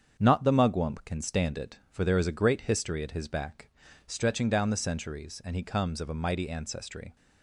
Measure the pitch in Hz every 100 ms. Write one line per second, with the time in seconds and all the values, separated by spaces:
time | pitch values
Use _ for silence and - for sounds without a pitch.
0 | _ _ 107 156 135 135 123 92 82 73
1 | - 78 - 95 85 69 64 - _ -
2 | 90 92 87 78 107 135 - 110 - 78
3 | 76 85 76 78 73 - - _ - -
4 | - - 117 110 117 104 104 104 - 80
5 | - 73 78 - 90 90 85 107 92 82
6 | 78 80 85 90 82 80 76 - - 80
7 | - _ _ _